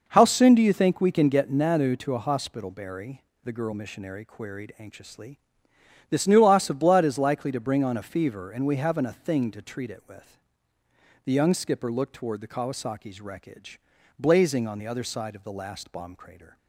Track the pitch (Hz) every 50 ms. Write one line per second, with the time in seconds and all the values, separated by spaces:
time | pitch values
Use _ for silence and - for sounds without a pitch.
0 | _ _ - 196 233 226 - - 247 254 247 226 226 208 185 - 196 185 175 -
1 | 190 185 - 175 147 139 131 139 139 - 135 139 151 165 170 156 139 131 123 123
2 | - 139 131 117 101 147 143 131 - - _ 117 101 92 95 104 101 95 95 95
3 | 101 127 139 - _ _ _ _ _ 123 113 120 117 110 107 104 107 95 - 110
4 | 98 95 95 101 110 _ - - 117 101 98 101 104 104 - - 110 101 - -
5 | 92 - - - 104 123 147 _ _ _ _ _ _ _ _ _ _ _ _ _
6 | _ _ 160 147 - 185 202 220 226 202 196 190 - - 156 131 151 170 185 185
7 | 165 147 120 139 135 139 147 - - 147 127 123 110 131 135 139 139 127 120 110
8 | 98 - - 170 165 139 107 98 90 95 107 123 135 143 143 131 143 165 165 165
9 | 131 - - _ _ - 165 143 123 113 101 104 101 - - 147 127 113 92 90
10 | _ - 98 - - _ _ _ _ _ _ _ _ _ _ _ _ _ _ _
11 | _ _ _ _ _ 135 131 139 147 170 185 - - - 143 - - 120 117 123
12 | 139 _ - - 131 117 107 104 110 - - 123 120 127 131 - - 123 107 104
13 | _ 107 95 98 104 101 98 95 _ 98 104 - _ - - _ _ _ _ _
14 | _ _ _ - 131 151 170 185 185 156 135 127 113 110 104 104 104 113 120 123
15 | 113 - - 123 110 107 101 98 101 110 98 98 95 101 101 - - - - 87
16 | 87 87 90 _ - - 87 85 85 82 _ _ _